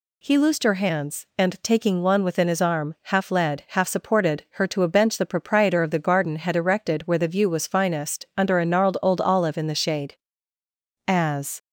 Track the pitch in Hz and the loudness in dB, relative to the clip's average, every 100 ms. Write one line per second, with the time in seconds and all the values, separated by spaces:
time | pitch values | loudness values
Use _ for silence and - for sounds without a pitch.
0 | _ _ - 277 302 302 233 190 196 160 | _ _ 0 2 2 2 0 0 0 -2
1 | 143 - - - 185 - - 226 220 180 | -4 -10 -10 0 0 -2 0 2 2 0
2 | 180 202 185 175 175 170 175 165 151 - | 2 2 0 0 0 0 0 0 -4 -10
3 | - 190 - 185 160 143 _ 190 185 202 | -4 -4 0 -2 0 -4 _ -4 -2 -4
4 | - 220 180 147 _ - 190 - 175 202 | 0 0 2 -2 _ -4 -4 0 2 4
5 | 220 - 190 175 - 214 202 170 165 160 | 2 0 -4 -4 0 2 2 2 0 -2
6 | 165 185 180 156 175 170 170 202 - 156 | 0 0 0 -4 -2 -2 0 -2 -2 -4
7 | 165 170 170 185 208 160 - 190 190 156 | 0 0 0 0 0 0 -2 0 0 -2
8 | 151 - - - 190 180 170 175 196 170 | -6 -10 -8 -2 0 2 2 2 2 2
9 | 190 180 - 190 165 160 156 151 - 151 | 0 2 2 2 0 -2 -4 -2 -2 -4
10 | 143 _ _ _ _ _ _ _ _ _ | -6 _ _ _ _ _ _ _ _ _
11 | - 185 156 143 143 - _ | 0 0 0 -2 -6 -12 _